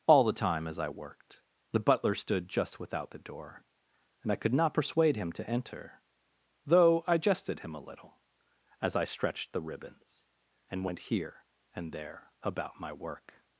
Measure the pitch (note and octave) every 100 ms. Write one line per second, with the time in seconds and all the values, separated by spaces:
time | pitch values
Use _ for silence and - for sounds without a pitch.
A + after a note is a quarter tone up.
0 | - D3 A2+ G#2 G2+ E2 D#2+ E2 D2+ D#2
1 | D2 - _ - _ _ _ A2+ G#2+ C3
2 | A2 G2+ - G2 F2+ - F2+ - F2 D#2+
3 | D2 D#2 - D2+ D#2 - _ _ _ _
4 | _ _ A2+ G2+ A#2 C3 - - C#3+ -
5 | D#3+ A#2 F2 - - B2 - D#2 E2 -
6 | _ _ _ _ _ _ C#3 F3 E3+ E3
7 | - E3+ G#3 F#3 - E2+ - D#2 C#2 -
8 | - _ _ _ _ _ _ _ A2+ F#2+
9 | E2 - F2+ - - F#2 D#2+ C#2+ - -
10 | - - _ _ _ _ _ F#2+ F#2 F2
11 | - G#2+ D#2 - _ _ _ - E2 D#2
12 | D2+ D#2+ - _ G2+ F2 D#2+ - D#2 D2+
13 | E2 D2 - _ _